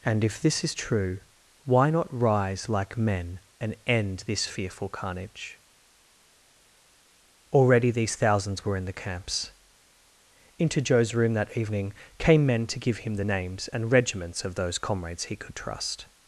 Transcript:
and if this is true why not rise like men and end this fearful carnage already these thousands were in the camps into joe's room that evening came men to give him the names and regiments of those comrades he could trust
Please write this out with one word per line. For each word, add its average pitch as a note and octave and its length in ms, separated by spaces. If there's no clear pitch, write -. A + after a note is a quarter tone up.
and A2 200
if A2+ 180
this - 220
is - 100
true G2 460
why B2+ 240
not D#3+ 240
rise G#2 560
like G2+ 280
men F#2 420
and A2 160
end G#2 420
this G#2 200
fearful F#2+ 420
carnage - 720
already B2+ 400
these A2+ 240
thousands G2+ 480
were G2+ 140
in F#2 80
the F2+ 80
camps - 580
into D#3 220
joe's A#2 360
room A#2 180
that G#2+ 240
evening G#2 360
came D#3 260
men A#2 220
to - 100
give A#2+ 220
him A2 160
the G2+ 100
names F#2+ 460
and A2+ 240
regiments G2+ 520
of F2+ 120
those F2 200
comrades E2+ 480
he G#2 120
could - 180
trust - 540